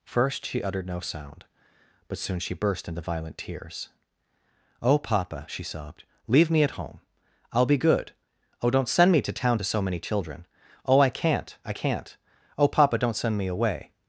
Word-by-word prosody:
First 130 +3 -1
she 125 - -3
uttered 95 -2 -4
no 90 -1 -5
sound, 75 -4 -9 0.6
but - - -6
soon 90 - -2
she 90 - -4
burst 100 0 -2
into 85 0 -6
violent 80 -2 -6
tears. - - -9 0.9
"Oh, 135 +5 +5
Papa," 105 - -3
she - - -7
sobbed, 75 -2 -10 0.2
"leave 155 +8 +6
me 160 -2 +4
at 145 - +2
home! - - -10 0.5
I'll 125 +2 +4
be 145 +3 +4
good. 160 +3 +2 0.5
Oh, 120 - +3
don't 135 -1 +2
send 175 +2 +6
me 160 -6 +5
to - - -4
town 120 -2 +1
to 105 - -5
so 105 +2 0
many 90 -3 -2
children! 85 -4 -5 0.4
Oh, 135 +2 +6
I 135 - +6
can't, 155 +4 -2
I - - -4
can't. - - -4 0.4
Oh, 145 - +6
Papa, 145 -1 +4
don't 120 -4 0
send 110 -3 0
me 95 -2 -2
away!" 90 -1 -2
110 Hz, 185 wpm, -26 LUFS, 90-135 Hz, 0.9 s, leave